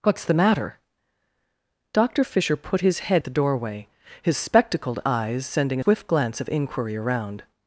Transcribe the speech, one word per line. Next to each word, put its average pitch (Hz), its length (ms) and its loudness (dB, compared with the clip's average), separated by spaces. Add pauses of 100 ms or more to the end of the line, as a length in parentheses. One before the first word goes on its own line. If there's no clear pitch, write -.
"What's - 220 0
the 170 80 2
matter?" 175 460 2 (1120)
Doctor 247 300 2
Fisher 170 340 0
put - 240 -4
his 180 240 0
head 180 180 2
at 160 80 2
the 131 140 -4
doorway, 117 500 -2 (340)
his 160 140 0
spectacled - 720 0
eyes 120 400 -2
sending 135 340 -2
swift 208 300 0
glance 131 320 0
of 127 80 -6
inquiry 131 480 -4
around. 107 480 -4 (220)